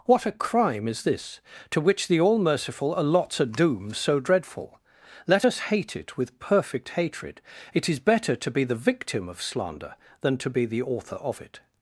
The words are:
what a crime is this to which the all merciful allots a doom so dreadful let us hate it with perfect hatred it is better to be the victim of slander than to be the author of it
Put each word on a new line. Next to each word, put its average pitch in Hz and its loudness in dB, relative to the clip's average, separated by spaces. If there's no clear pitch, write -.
what 247 6
a 214 0
crime 139 0
is 113 -4
this - -2
to 160 0
which 190 2
the 170 4
all 208 4
merciful 151 0
allots 160 2
a 151 4
doom 110 0
so 147 0
dreadful - -2
let 196 4
us 247 2
hate - -2
it 82 -10
with 127 -4
perfect - 0
hatred - -6
it 175 0
is 143 0
better 214 2
to - -6
be 135 0
the 123 0
victim 117 -2
of 87 -12
slander 80 -8
than 135 2
to 131 -4
be 123 0
the 113 -4
author 123 -6
of - -8
it - -18